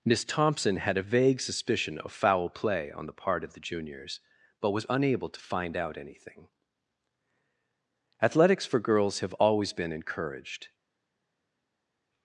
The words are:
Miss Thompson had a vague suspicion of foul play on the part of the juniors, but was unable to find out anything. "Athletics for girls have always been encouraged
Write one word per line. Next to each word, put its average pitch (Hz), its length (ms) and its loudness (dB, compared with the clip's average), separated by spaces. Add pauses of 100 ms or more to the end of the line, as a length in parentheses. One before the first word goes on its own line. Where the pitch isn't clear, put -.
Miss 117 200 2
Thompson 147 540 0
had 92 200 -2
a 95 60 0
vague 123 360 4
suspicion - 600 -2
of - 120 -10
foul 92 380 4
play 85 420 -2
on 80 140 -10
the 76 80 -10
part 87 300 -2
of 78 100 -14
the - 60 -20
juniors, 78 600 -10 (400)
but 107 120 0
was 107 180 -2
unable 123 400 0
to - 100 -16
find 90 380 -6
out 82 180 -4
anything. - 520 -18 (1700)
"Athletics 165 460 4
for 131 140 2
girls 104 400 2
have 92 160 -6
always 104 380 2
been 85 180 -4
encouraged 78 760 -8 (1600)